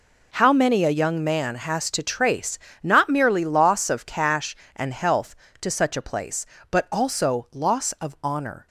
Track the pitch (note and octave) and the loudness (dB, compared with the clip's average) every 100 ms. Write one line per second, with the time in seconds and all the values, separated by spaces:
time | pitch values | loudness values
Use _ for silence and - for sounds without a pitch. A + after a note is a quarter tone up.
0 | _ _ _ - A#3+ C#4 B3+ A3+ E3 D3 | _ _ _ 2 4 6 4 4 2 2
1 | D#3 E3 D#3 D#3 B2+ A#2+ D#3+ D#3+ - - | 0 0 -2 -2 -2 -6 -6 -6 -4 -6
2 | D3+ - B3+ D3+ - - - - E3 A#3+ | -6 -2 0 0 -6 -12 -16 -10 2 4
3 | F4+ C#4 B3+ F#3+ D#3+ D3+ E3 G3 - B2 | 4 2 4 2 2 4 4 4 -2 -4
4 | - - D3+ D3+ - - - - C3+ B2+ | -4 -2 0 0 -4 -14 -20 -8 -6 -2
5 | F3+ B2+ G2+ - - _ F#3+ - D#3 C3+ | 0 0 -2 -18 -20 _ -8 -2 -2 -2
6 | - G#2 F#2 - - - - F3+ - F#3+ | -6 -8 -6 -10 -10 -20 -2 -2 0 -2
7 | B3+ - D3 B2 - C#3 D#3+ B3 - - | -2 0 0 -2 -6 -4 -2 0 -4 -6
8 | D#3 - C#3+ D3 C3 - _ | -10 -6 -6 -6 -8 -12 _